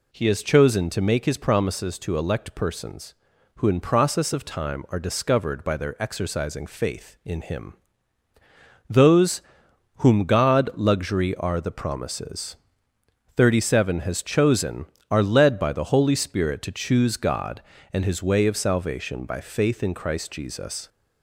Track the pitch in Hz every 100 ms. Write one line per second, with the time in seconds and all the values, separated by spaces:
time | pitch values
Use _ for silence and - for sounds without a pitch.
0 | _ - 113 98 - 147 139 107 87 -
1 | 98 120 - 131 - 104 98 - 92 -
2 | - 78 82 110 - - 85 - 55 -
3 | - _ _ _ _ - 113 90 - 117
4 | 147 - 156 143 - - 73 69 - 90
5 | 87 - - 123 82 69 - 78 73 -
6 | 110 - 92 - 76 71 71 - 104 -
7 | - _ - 82 - 73 50 - _ _
8 | _ _ _ _ _ _ - _ _ 113
9 | 143 170 180 - _ _ _ _ _ -
10 | 135 107 85 113 131 131 131 - 104 101
11 | 92 98 92 - 90 87 85 - - 69
12 | 62 - - - - - _ _ _ _
13 | _ _ _ - 120 113 - 120 98 87
14 | 82 87 - - 147 117 76 60 76 _
15 | _ 107 101 120 147 104 76 73 78 135
16 | 143 135 - 101 78 69 - - - 123
17 | 120 107 90 60 50 - _ - - 92
18 | 95 85 92 101 107 104 104 92 87 62
19 | - 64 64 67 - - 107 117 98 87
20 | 85 78 - - 65 - - - - _
21 | _ _